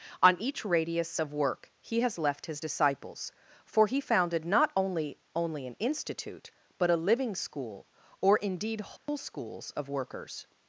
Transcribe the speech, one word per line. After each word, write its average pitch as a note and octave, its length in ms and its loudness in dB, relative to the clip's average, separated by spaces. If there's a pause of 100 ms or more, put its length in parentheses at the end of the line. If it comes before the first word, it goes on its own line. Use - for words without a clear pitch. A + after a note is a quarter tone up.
(240)
On F3+ 180 8
each B3 240 -4
radius E3 540 0
of D3 160 -2
work C#3+ 380 0 (100)
he A3+ 180 -2
has A#3+ 180 0
left D3 280 0
his D3+ 160 -8
disciples; - 720 -2 (340)
for G#3+ 220 4
he B3 120 0
founded F3 460 2
not G3 300 4
only F3+ 460 -2 (160)
only D#3 300 -2
an B2 100 -8
Institute, B2+ 720 -6 (280)
but F3 120 4
a E3+ 60 6
living A3 360 2
school, A#2 540 -8 (340)
or G3 180 6
indeed G3+ 420 -2
whole - 360 -6
schools G#2+ 540 -10
of C3+ 160 -4
workers. B2+ 600 -6 (200)